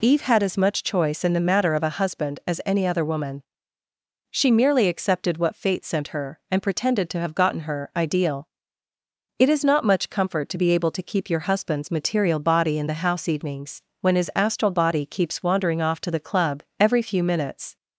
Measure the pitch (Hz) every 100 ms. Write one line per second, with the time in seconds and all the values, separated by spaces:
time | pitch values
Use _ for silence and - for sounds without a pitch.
0 | 233 285 - 226 196 - 190 - - 190
1 | 156 151 180 175 175 196 185 156 156 151
2 | 190 - 147 143 - 165 - 196 185 170
3 | 156 156 143 139 _ _ _ _ _ _
4 | _ _ _ - 262 226 269 277 190 170
5 | - 180 180 160 170 - 190 185 - 156
6 | 147 151 139 143 _ 190 202 185 254 233
7 | 170 175 170 156 185 170 156 147 143 175
8 | 165 185 175 139 - _ _ _ _ _
9 | _ _ _ _ 262 302 285 240 208 190
10 | - - 190 160 143 160 175 175 165 170
11 | - 202 - 160 160 190 - 147 147 160
12 | - 214 196 156 156 165 160 151 147 156
13 | 180 175 - 151 151 139 139 - _ _
14 | 185 180 170 185 208 - 208 175 165 165
15 | 143 - 170 - 180 190 185 165 160 165
16 | - 160 - 190 160 147 _ _ 214 240
17 | 226 185 175 170 139 - - _ _